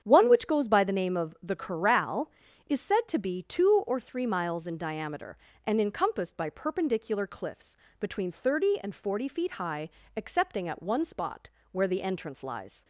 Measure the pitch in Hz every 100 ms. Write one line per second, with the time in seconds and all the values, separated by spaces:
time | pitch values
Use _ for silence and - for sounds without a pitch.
0 | 208 294 466 480 - 302 233 202 196 196
1 | 185 180 160 - 175 185 - 165 196 233
2 | 143 170 311 _ - _ _ 277 - 415
3 | 466 262 190 180 - - 381 415 - 254
4 | - 254 247 185 175 170 165 165 165 156
5 | 156 151 - - - _ - 214 208 -
6 | 392 - 175 - 156 - 311 370 311 226
7 | - 208 196 - 170 - - - _ _
8 | 202 - 185 - 254 294 392 392 202 -
9 | 208 202 269 - 349 - 170 151 156 -
10 | - - - - 370 208 175 - 170 254
11 | 320 - 160 - - _ _ 185 190 185
12 | 185 185 160 131 135 117 98 -